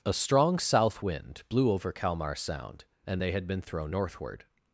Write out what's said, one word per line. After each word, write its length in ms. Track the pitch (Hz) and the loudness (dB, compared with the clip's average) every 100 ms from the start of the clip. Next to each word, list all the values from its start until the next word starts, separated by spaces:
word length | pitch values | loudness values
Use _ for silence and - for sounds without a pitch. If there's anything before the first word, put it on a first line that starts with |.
A 100 | - | 0
strong 440 | - - 135 156 180 | 0 4 6 6 2
south 460 | - 120 110 - | 4 4 4 2
wind 420 | 101 76 - - - | -4 -4 -8 -18 -2
blew 200 | 120 131 | 2 4
over 220 | 95 90 | 2 -2
Kalmar 420 | - 92 85 76 | -2 -2 -2 -4
Sound, 520 | 71 - 76 58 - - _ - | -4 -6 -6 -8 -14 -20 _ -6
and 160 | 92 | -2
they 120 | 92 | 0
had 160 | 95 90 | -2 -2
been 140 | 95 | -6
thrown 300 | - 82 76 | -4 -6 -4
northward. 540 | 92 92 - 64 50 - _ _ | -2 -4 -6 -10 -10 -18 _ _